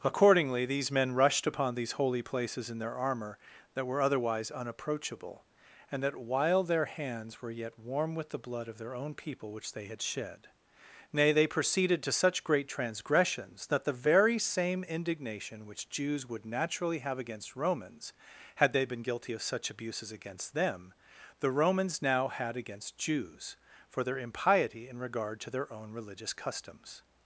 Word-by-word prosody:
Accordingly, 155 -12 +7
these 135 +1 0
men 130 -2 +3
rushed 135 +3 +6
upon 130 -4 0
these 120 -1 -2
holy 125 -3 +1
places 120 -2 -4
in 115 - -7
their 115 +1 -4
armor, 120 -5 -3 0.4
that 135 -1 -3
were 135 +3 0
otherwise 120 -5 +2
unapproachable, 130 +5 -6 0.5
and 135 -1 -3
that 140 0 0
while 140 +10 +3
their 165 -3 +2
hands 115 -8 -7
were 120 -2 -7
yet 115 0 -8
warm 145 +8 -2
with 160 -1 -5
the - - -5
blood 120 -1 -7
of 115 -1 -10
their 115 +3 -8
own 145 +5 -6
people 125 -9 -9
which 110 - -7
they 105 - -9
had - - -11
shed; - - -4 0.7
nay, 150 0 +7
they 155 0 +7
proceeded 180 +2 +3
to - - -2
such 185 -1 +4
great 145 -3 +3
transgressions, 140 - +1
that 145 -2 +1
the 145 - 0
very 195 - +6
same 185 -4 +1
indignation 140 - -5
which 105 - -8
Jews 145 -1 -2
would 115 -3 -9
naturally 165 +7 -1
have 135 -3 -4
against 115 -5 -8
Romans, - - -3 0.4
had - - +6
they 135 -1 +4
been 125 -2 -7
guilty 120 0 -4
of 110 - -6
such - - -2
abuses 115 -1 -7
against 100 -3 -9
them, 90 0 -1 0.5
the 135 - +3
Romans 180 +4 +3
now 130 -2 +3
had 125 -2 -4
against 105 -3 -8
Jews, 155 -2 -3 0.3
for - - -2
their 125 +1 -2
impiety 125 - +2
in 125 - -12
regard 115 -4 -5
to - - -8
their 130 +2 -4
own 110 -1 -12
religious 110 -4 -6
customs. - - -9
130 Hz, 170 wpm, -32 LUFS, 115-150 Hz, 0.7 s, Accordingly